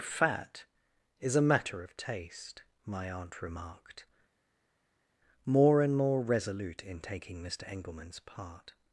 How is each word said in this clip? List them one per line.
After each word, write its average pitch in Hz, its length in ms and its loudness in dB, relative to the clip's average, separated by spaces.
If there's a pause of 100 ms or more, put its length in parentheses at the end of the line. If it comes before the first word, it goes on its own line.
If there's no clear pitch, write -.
"Fat - 640 -2 (540)
is 127 160 -2
a 147 100 6
matter 120 380 2
of - 160 -14
taste," - 640 -10 (220)
my 95 260 -6
aunt 90 300 -10
remarked, 85 640 -12 (1400)
more 143 380 8
and 143 140 4
more 135 260 2
resolute 104 640 -2
in 90 160 -10
taking 90 420 -10
Mister - 240 -10
Engelman's 85 540 -12
part. - 540 -16 (180)